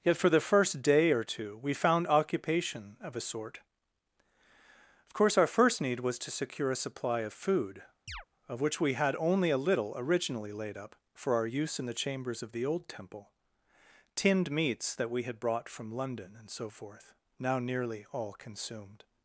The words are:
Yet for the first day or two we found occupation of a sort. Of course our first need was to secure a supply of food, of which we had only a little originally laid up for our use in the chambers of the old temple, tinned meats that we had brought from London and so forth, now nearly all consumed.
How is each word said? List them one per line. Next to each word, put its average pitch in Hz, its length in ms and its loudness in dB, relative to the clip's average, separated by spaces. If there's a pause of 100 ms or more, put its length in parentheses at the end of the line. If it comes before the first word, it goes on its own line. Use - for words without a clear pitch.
Yet 170 140 4
for 180 120 4
the 160 100 8
first 190 420 4
day 147 300 6
or 120 120 2
two 107 380 -8
we 139 120 -2
found 170 340 2
occupation 117 920 0
of 160 140 -10
a 117 60 -4
sort. 110 380 -10 (1500)
Of - 60 -20
course 208 240 4
our 175 100 8
first 240 320 4
need 123 200 0
was 123 200 0
to - 120 -10
secure 135 400 -4
a 131 100 -2
supply 120 380 -4
of 107 140 -4
food, 110 500 -2 (640)
of 123 120 -6
which 147 200 0
we 139 140 2
had 139 240 0
only 175 320 2
a 135 80 2
little 135 380 0
originally 127 560 -2
laid 104 260 -8
up 101 180 -14 (180)
for - 220 0
our 113 120 2
use 139 320 -4
in 135 60 -4
the 120 80 -6
chambers 127 480 -6
of 113 120 -12
the 117 120 -4
old 165 220 -4
temple, 101 440 -16 (840)
tinned 190 360 4
meats 147 440 -2
that 117 160 -2
we 120 120 -2
had 117 160 -8
brought 117 280 -2
from 110 240 -12
London 113 480 -8
and 107 100 -20
so 113 200 -10
forth, - 440 -16 (260)
now 131 200 -2
nearly 123 540 -4
all 110 180 -6
consumed. 104 720 -14 (220)